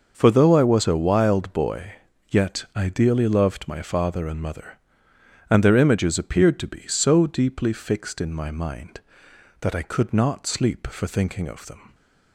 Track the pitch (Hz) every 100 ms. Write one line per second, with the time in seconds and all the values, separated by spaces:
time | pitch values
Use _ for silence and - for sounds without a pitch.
0 | _ _ 120 120 160 165 123 113 - 82
1 | 85 104 110 98 92 82 65 55 92 -
2 | _ _ _ 104 95 - - 107 95 92
3 | 120 120 113 104 98 - - 78 - 90
4 | 87 87 80 80 80 78 - - _ _
5 | _ _ _ _ _ 107 101 113 147 110
6 | 87 80 - 175 180 143 - - - -
7 | 139 165 160 - 131 - 117 113 - 104
8 | - - 82 80 76 78 80 64 - -
9 | _ _ - - _ _ - 87 - -
10 | 113 107 127 - - - 123 - - -
11 | 98 - 92 - 80 55 - - - _
12 | _ _ _